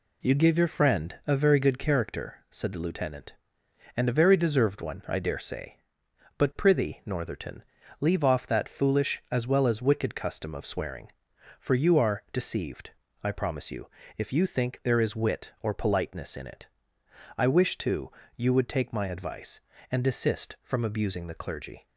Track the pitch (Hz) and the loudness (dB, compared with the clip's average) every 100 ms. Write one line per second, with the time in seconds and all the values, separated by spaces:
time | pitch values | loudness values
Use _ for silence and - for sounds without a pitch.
0 | _ _ 123 139 165 165 170 - 147 95 | _ _ 0 4 4 4 0 2 2 2
1 | 80 - - 139 147 143 135 127 - 139 | -2 -8 -2 2 4 4 4 0 0 0
2 | 110 - 58 - _ - 104 90 85 78 | 0 -6 -8 -14 _ -8 -6 -4 -6 -6
3 | 78 73 - - _ _ _ _ - - | -8 -8 -16 -20 _ _ _ _ -10 -2
4 | 123 135 180 190 165 143 110 95 78 87 | 0 4 6 6 4 2 2 0 -10 -8
5 | - 95 87 76 - 60 - _ _ _ | -4 -2 -2 -4 -6 -10 -12 _ _ _
6 | _ _ _ _ 139 - 196 156 78 - | _ _ _ _ 0 4 4 4 0 -4
7 | - 90 82 73 - - _ _ - - | -6 -4 -4 -8 -10 -12 _ _ -20 -2
8 | 151 185 143 127 - 110 - - 139 139 | 0 2 2 2 2 -2 -2 0 2 2
9 | 139 - _ 123 120 135 131 110 123 143 | 0 -4 _ -4 0 2 2 2 2 2
10 | 117 - 90 - 80 73 - - 76 64 | -2 -4 -6 -6 -8 -8 -6 -6 -6 -8
11 | 52 _ _ _ - - - 127 160 160 | -16 _ _ _ -20 -16 -2 2 4 4
12 | 113 101 _ - - 110 78 62 - _ | 4 0 _ -4 -2 -2 -4 -10 -18 _
13 | _ _ 104 - 95 76 - 64 - - | _ _ -6 -2 -4 -4 -8 -10 -12 -20
14 | - - 107 135 185 - 123 - 123 120 | -16 -6 -2 0 0 0 -2 -2 0 2
15 | 113 110 110 82 - _ 107 104 110 98 | 2 2 0 0 -8 _ -6 -2 2 2
16 | 90 90 69 - 65 - - _ _ _ | 0 -6 -8 -8 -10 -14 -20 _ _ _
17 | _ - - - 123 156 185 - 123 85 | _ -20 -14 0 4 4 2 0 -2 -2
18 | 65 - - - 123 127 127 139 123 113 | -4 -16 -20 -4 2 2 2 -2 -2 -4
19 | 98 92 87 - - - _ - - 127 | -4 -4 -6 -8 -12 -14 _ -20 -4 0
20 | 131 - 147 - - - _ 120 117 107 | 0 0 -2 -2 -6 -12 _ -2 -2 0
21 | 104 90 85 80 - 78 - 55 _ | -2 -2 -8 -8 -8 -8 -10 -16 _